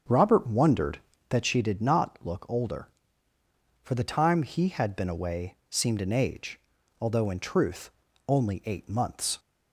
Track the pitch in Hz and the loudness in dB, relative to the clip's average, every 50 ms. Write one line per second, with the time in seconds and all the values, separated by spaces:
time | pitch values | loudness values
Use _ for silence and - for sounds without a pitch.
0 | _ - 123 135 190 214 233 196 - 123 104 110 147 165 123 92 76 71 - - | _ 2 4 4 6 6 4 2 2 0 2 4 6 6 4 4 0 -2 -4 -8
1 | _ _ _ _ _ _ - 120 - - - 127 104 110 98 95 113 131 156 175 | _ _ _ _ _ _ -2 0 0 0 0 0 0 0 -2 0 0 2 2 2
2 | - - _ - - 85 87 - - - 117 120 123 107 76 - - _ _ _ | 0 -2 _ -12 -8 -8 -8 -8 -6 -4 -2 -2 -2 -2 -6 -8 -10 _ _ _
3 | _ _ _ _ _ _ _ _ _ _ _ _ _ _ _ _ _ - 131 117 | _ _ _ _ _ _ _ _ _ _ _ _ _ _ _ _ _ -4 -4 -2
4 | 120 - - - 151 165 175 170 139 - - - 180 185 - - 123 101 98 - | -2 -2 0 2 4 4 4 2 0 -2 -2 -2 -2 0 0 -2 -2 -2 -2 -2
5 | 95 90 85 85 90 87 85 87 87 90 _ _ _ _ - - - 120 113 101 | -2 -2 -2 -2 -4 -4 -4 -4 -6 -8 _ _ _ _ -4 -2 0 0 0 0
6 | 98 92 110 135 127 - - - - - - _ _ _ _ _ _ _ _ _ | -2 0 0 0 0 0 -2 -8 -12 -14 -14 _ _ _ _ _ _ _ _ _
7 | 117 113 107 117 110 101 92 90 - - - 190 139 85 - - - - _ _ | -4 0 0 0 0 0 -2 -4 -6 0 0 0 0 0 -2 -8 -16 -18 _ _
8 | _ _ _ _ _ - 139 139 123 104 98 82 - 110 101 85 - - 98 120 | _ _ _ _ _ 0 2 2 2 0 -2 -4 -4 -6 -8 -6 -6 -4 -2 -2
9 | 120 - - - - - - - _ _ _ _ _ _ | -2 -2 -4 -6 -6 -6 -6 -6 _ _ _ _ _ _